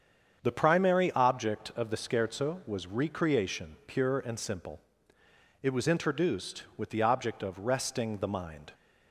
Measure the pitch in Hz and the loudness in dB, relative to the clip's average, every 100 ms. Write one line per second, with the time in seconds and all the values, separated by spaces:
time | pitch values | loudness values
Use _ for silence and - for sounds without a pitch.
0 | _ _ _ _ 123 - 156 175 190 180 | _ _ _ _ -2 4 6 6 6 4
1 | 180 135 127 127 110 107 - - 113 107 | 2 4 4 4 -2 -2 -6 -6 -4 -4
2 | - 117 110 - 143 180 120 98 90 107 | 0 0 0 -2 -4 -4 -6 -6 -4 -2
3 | 160 - 165 135 92 - 82 80 - - | -2 0 2 2 0 -6 -10 -16 -6 0
4 | 131 135 117 113 - 92 - 76 _ _ | 0 0 -4 -8 -6 -6 -8 -16 _ _
5 | _ _ _ _ _ _ 135 127 131 165 | _ _ _ _ _ _ -2 0 2 2
6 | 156 143 175 95 - - - - 107 107 | 0 0 0 0 -6 -14 -16 -10 -4 2
7 | 110 131 117 - 98 92 107 131 - - | 4 4 0 -4 -8 -4 -2 -2 -2 -4
8 | 113 104 98 101 85 78 73 - _ _ | -4 -2 -2 -2 -6 -12 -18 -20 _ _
9 | _ | _